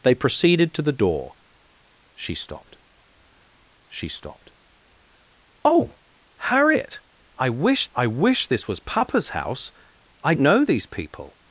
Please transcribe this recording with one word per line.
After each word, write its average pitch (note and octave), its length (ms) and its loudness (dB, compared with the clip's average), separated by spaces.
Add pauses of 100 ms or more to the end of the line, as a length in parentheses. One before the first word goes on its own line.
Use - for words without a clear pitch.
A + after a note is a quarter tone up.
They B2+ 120 6
proceeded E3 580 2
to - 80 -4
the D3+ 100 0
door. E2 420 0 (800)
She - 200 -8
stopped - 420 -12 (1120)
she - 200 -10
stopped. - 420 -14 (1120)
"Oh! D#4+ 320 0 (400)
Harriet, - 640 -2 (380)
I C3 100 0
wish E3 460 0
I B2 100 0
wish D#3 400 0
this - 220 -2
was F#2+ 120 -4
papa's - 500 -2
house! - 420 -8 (520)
I D#3+ 160 2
know F#3 260 6
these C#3+ 220 0
people." - 500 -12 (140)